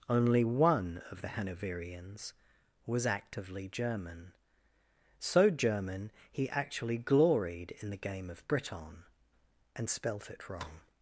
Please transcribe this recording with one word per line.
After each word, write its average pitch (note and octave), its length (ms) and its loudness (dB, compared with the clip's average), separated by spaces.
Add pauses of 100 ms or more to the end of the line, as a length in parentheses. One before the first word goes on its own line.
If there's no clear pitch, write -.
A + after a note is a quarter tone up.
Only A#2+ 340 6
one A#2 580 4 (100)
of F2+ 120 -10
the - 80 -6
Hanoverians F2+ 1040 -6 (520)
was A#2+ 200 -2
actively F#2+ 640 -4
German; F#2 640 -4 (880)
so G3 300 6
German G#2 640 -2 (200)
he C3+ 180 -2
actually A#2+ 480 -4
gloried A#2 800 4
in G#2+ 100 -6
the G2 80 -6
game F#2+ 320 -6
of - 180 -14
Briton, E2 560 -4 (720)
and A2+ 140 -4
spelt - 400 -6
it - 180 -14
wrong. E2 320 -10 (220)